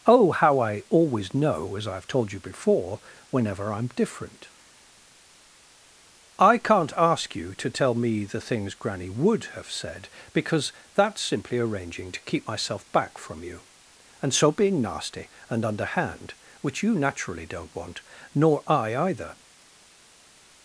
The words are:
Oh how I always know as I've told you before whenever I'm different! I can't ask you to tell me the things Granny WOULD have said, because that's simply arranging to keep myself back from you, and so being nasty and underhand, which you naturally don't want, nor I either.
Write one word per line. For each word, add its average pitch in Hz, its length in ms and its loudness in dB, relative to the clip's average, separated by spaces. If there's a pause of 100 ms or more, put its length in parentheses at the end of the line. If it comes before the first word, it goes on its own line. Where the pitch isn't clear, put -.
Oh 226 240 8
how 143 280 4
I 107 300 0
always 127 440 2
know 101 420 0
as 107 120 -6
I've 92 200 -8
told 113 240 0
you 98 80 -8
before 98 600 -2 (300)
whenever 107 420 0
I'm 110 180 -4
different! - 600 -6 (1900)
I 214 180 8
can't 190 400 2
ask 165 380 2
you 85 180 -8
to - 160 -6
tell 127 240 2
me 113 320 0
the 98 160 -6
things 101 320 -4
Granny 92 380 -8
WOULD 151 320 2 (100)
have - 160 -12
said, - 400 -10 (240)
because 156 400 0 (220)
that's 208 260 2
simply - 380 -4
arranging 95 540 -6
to - 160 -14
keep - 200 -4
myself - 460 -8
back - 240 0
from 82 260 -14
you, 90 220 -14 (560)
and 135 100 -2
so 156 200 4
being 196 280 2
nasty 90 480 -6 (220)
and 113 160 -2
underhand, 107 680 -4 (280)
which 143 200 -4
you 220 140 2
naturally 98 500 -2
don't 85 300 -12
want, 87 260 -10 (320)
nor 147 320 4
I 117 300 0
either. 139 400 -4 (1300)